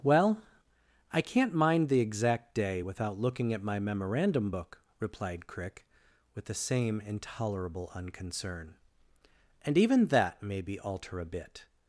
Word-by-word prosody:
"Well, 180 +10 +6 0.7
I - - +5
can't 250 -3 +2
mind 160 -1 +5
the 135 -2 +6
exact 120 +1 +1
day 95 -5 0
without 95 +3 -4
looking 125 -1 0
at 110 - -4
my 105 0 -2
memorandum 105 - +1
book," 95 -3 -8 0.2
replied 85 -1 -6
Crick, - - -10 0.5
with - - -10
the - - -6
same 115 -4 0
intolerable 100 -4 -6
unconcern. 90 -2 -8 0.9
"And 145 +3 +2
even 230 +3 +7
that - - +3
may 100 -2 -4
be 100 +2 -7
alter 95 -2 -7
a 85 - -6
bit. 80 - -11
105 Hz, 140 wpm, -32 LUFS, 95-130 Hz, 0.9 s, even